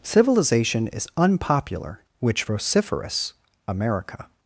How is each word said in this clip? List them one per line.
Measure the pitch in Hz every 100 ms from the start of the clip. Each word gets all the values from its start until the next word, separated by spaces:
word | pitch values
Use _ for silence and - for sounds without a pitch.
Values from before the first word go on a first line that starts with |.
"Civilization | - 208 247 240 160 117 113 117 113
is | 107 - -
unpopular | 180 185 - 143 - 87 73 - _ _
which | 120 110
vociferous | - 104 - - 214 67 - - - _ _ _ -
America." | 95 113 98 - - - _